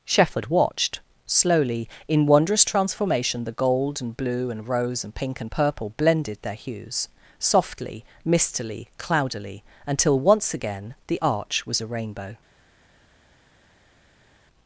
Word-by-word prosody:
Shefford - - +2
watched. 480 0 +1 0.3
Slowly, 135 - +3 0.2
in 150 -1 +3
wondrous 155 +9 +7
transformation, 190 - 0
the 115 - -6
gold 130 +4 0
and 115 -2 -8
blue 125 -1 -3
and 110 -1 -9
rose 125 -1 -2
and 105 - -13
pink 130 0 -6
and 110 -3 -9
purple 145 -8 -2
blended 155 -8 +1
their 100 - -7
hues, 115 -1 -6 0.3
softly, 110 +1 0 0.2
mistily, 125 -9 0
cloudily, 110 - -3 0.2
until 140 0 +3
once 205 +9 +4
again 105 +3 -7
the 170 - -3
arch 130 -11 -1
was 120 - 0
a 110 - -8
rainbow. 110 -3 -8
125 Hz, 125 wpm, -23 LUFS, 110-150 Hz, 0.3 s, wondrous